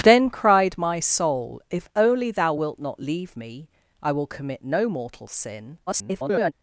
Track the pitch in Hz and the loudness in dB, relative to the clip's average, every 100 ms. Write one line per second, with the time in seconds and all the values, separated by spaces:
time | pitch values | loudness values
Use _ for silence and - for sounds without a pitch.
0 | 220 240 262 - 220 196 190 - 170 170 | 10 8 6 2 4 6 4 -2 -4 -2
1 | - - 165 131 120 120 _ 175 - 208 | -2 0 0 -2 -6 -12 _ -8 -4 2
2 | 226 247 240 208 165 151 151 - 143 - | 4 4 -2 0 0 0 -4 -4 -10 -8
3 | 135 170 180 117 117 123 156 _ _ _ | -6 -6 -6 -12 -14 -14 -18 _ _ _
4 | 151 147 147 - 139 131 131 160 233 156 | -2 -2 -4 -8 -8 -8 -4 -2 0 -4
5 | 120 - 113 - 113 104 110 165 - - | -8 -14 -16 -12 -12 -12 -16 -12 -8 -8
6 | 101 190 180 202 196 - | -6 -6 0 0 0 -2